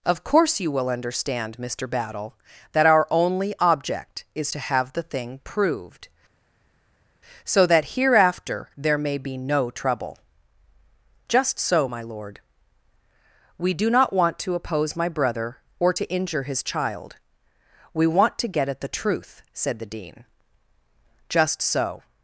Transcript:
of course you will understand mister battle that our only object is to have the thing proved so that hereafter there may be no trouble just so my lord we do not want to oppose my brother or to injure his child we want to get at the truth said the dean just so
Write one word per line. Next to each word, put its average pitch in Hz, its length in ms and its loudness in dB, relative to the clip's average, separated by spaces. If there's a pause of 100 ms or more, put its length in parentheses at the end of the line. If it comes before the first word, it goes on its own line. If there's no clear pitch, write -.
of 175 180 0
course 311 360 4
you 170 120 -2
will 131 180 0
understand 120 680 -4
mister 123 260 -6
battle 110 480 -6 (380)
that 156 160 6
our 160 240 8
only 185 480 2
object 151 760 0
is 151 180 -4
to 147 100 -8
have 131 320 0
the 170 100 -4
thing 131 400 -8
proved 139 640 -4 (1400)
so 185 220 4
that 160 280 2
hereafter 190 840 2
there 147 200 2
may 143 200 -2
be 135 180 -6
no 131 360 0
trouble 113 480 -4 (1080)
just 254 300 0
so 156 300 0
my 120 160 -8
lord 107 380 -12 (1160)
we 185 160 -2
do 185 160 0
not 247 240 2
want 175 280 0
to 180 140 -4
oppose 156 400 -2
my 170 140 -2
brother 120 540 -2 (160)
or 180 160 2
to - 180 -6
injure 175 340 -2
his 135 200 -6
child 120 540 -6 (760)
we 160 140 2
want 185 320 2
to 233 80 -4
get 143 220 0
at 135 120 -6
the 139 60 -6
truth - 560 -6 (100)
said 120 240 -6
the 113 80 -8
dean 104 400 -14 (1000)
just 156 340 0
so 101 400 -2 (220)